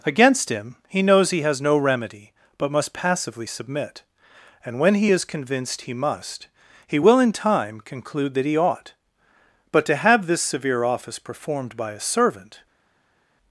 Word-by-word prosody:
Against 240 - +5
him, 120 +1 -7
he 190 0 0
knows 195 -2 +6
he 180 -3 -1
has 150 -2 -1
no 145 +1 +3
remedy, 115 -7 -2 0.3
but 140 - -3
must 150 -1 -1
passively 180 -11 -3
submit; 135 +7 -8 0.6
and 125 +1 -9
when 190 +6 +5
he 205 0 +3
is 180 -3 +3
convinced 135 -4 -6
he 125 - -10
must, 145 +5 -6 0.4
he 150 - -1
will 230 - +7
in 245 -4 +4
time 150 - -1
conclude 140 +3 -7
that 135 0 0
he 155 +1 0
ought. 175 - -1 0.8
But - - +3
to - - +2
have 230 -4 +5
this 170 -1 0
severe 130 -4 -1
office 120 -1 -4
performed 130 -1 -9
by 110 -2 -7
a 105 - -16
servant 240 +1 -1
145 Hz, 165 wpm, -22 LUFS, 125-180 Hz, 0.8 s, will